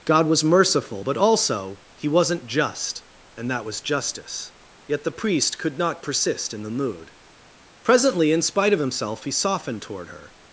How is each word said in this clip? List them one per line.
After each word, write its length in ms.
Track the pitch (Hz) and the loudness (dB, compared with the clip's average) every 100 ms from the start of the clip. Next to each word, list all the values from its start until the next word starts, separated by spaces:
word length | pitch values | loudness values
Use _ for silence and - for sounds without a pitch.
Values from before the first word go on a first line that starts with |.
God 220 | - 156 156 | 4 4 4
was 160 | 156 | 4
merciful, 640 | 156 175 180 147 - 101 | 4 4 4 2 -2 -6
but 140 | 104 139 | -4 2
also 640 | 214 185 - 110 95 98 - | 4 4 0 -2 -6 -12 -20
he 140 | - 147 | -8 0
wasn't 380 | 165 156 175 120 | 2 2 -2 -2
just, 560 | 127 127 - - - - - - - | -2 -2 -4 -8 -10 -16 -20 -20 -8
and 140 | 120 | -6
that 160 | 127 | -4
was 160 | 110 101 | -6 -8
justice. 720 | - 143 - - - - - - - - - | -2 -2 -2 -8 -12 -12 -12 -18 -20 -20 -6
Yet 180 | 147 | -4
the 80 | 165 | -4
priest 460 | - 220 165 - - | -4 0 2 0 -2
could 200 | 160 139 | -6 -2
not 240 | 170 143 | -4 -4
persist 500 | - 135 - 135 - | -6 -2 -2 -2 -6
in 100 | 104 | -8
the 80 | 107 | -6
mood. 420 | 120 135 87 80 - - - - - - - | -4 -4 -6 -14 -20 -20 -20 -20 -20 -20 -4
Presently, 480 | - 247 262 185 156 | 4 6 6 4 4
in 100 | 160 | 4
spite 320 | 160 202 202 | 2 2 2
of 60 | 196 | 2
himself 440 | 135 - 110 110 | 0 -2 -6 -6
he 60 | 139 | -4
softened 520 | - 196 190 - 110 | -2 -2 -2 -4 -8
toward 280 | - 98 85 | -8 -12 -12
her. 240 | 78 76 - - | -16 -20 -20 -20